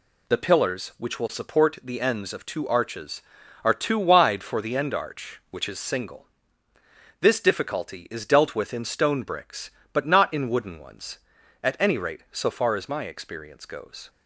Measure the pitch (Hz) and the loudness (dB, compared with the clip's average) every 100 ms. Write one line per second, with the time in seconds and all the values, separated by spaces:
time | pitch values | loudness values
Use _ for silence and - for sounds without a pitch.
0 | _ _ _ 120 - 170 101 92 - _ | _ _ _ -2 4 4 4 -2 -12 _
1 | 120 - 117 - 110 156 156 - 123 120 | -8 -6 -6 -6 0 4 4 2 -10 -2
2 | 127 113 101 101 - 156 147 120 117 90 | -2 -2 -6 -10 -8 -6 0 0 0 -8
3 | 76 - _ - - - 113 - - 220 | -12 -14 _ -20 -20 -4 0 0 -2 0
4 | 175 180 131 101 - 117 107 127 143 95 | 6 6 6 2 -4 -4 -2 -4 -2 -4
5 | 73 - - - _ 90 - 95 - 131 | -6 -12 -16 -18 _ -8 -8 -8 -6 -6
6 | 101 - _ _ _ _ _ _ _ _ | -6 -12 _ _ _ _ _ _ _ _
7 | - _ 185 226 185 - 143 92 87 87 | -20 _ 4 6 2 2 -4 -4 -6 -12
8 | 87 113 107 143 151 113 101 120 117 - | -10 -10 6 6 6 0 -2 -4 -6 0
9 | 151 143 101 76 - - - _ _ 147 | 2 2 -4 -8 -10 -16 -16 _ _ -2
10 | 143 185 190 151 127 120 101 82 67 53 | 4 4 4 0 0 -2 -4 -14 -16 -16
11 | - - _ _ _ _ 127 - 202 127 | -16 -18 _ _ _ _ -4 0 0 0
12 | 85 80 _ - 117 - 120 104 92 147 | -4 -8 _ -4 -4 0 0 0 -4 -8
13 | 101 76 - 80 76 71 - 78 - - | -8 -12 -14 -14 -14 -20 -14 -14 -14 -18
14 | - _ | -20 _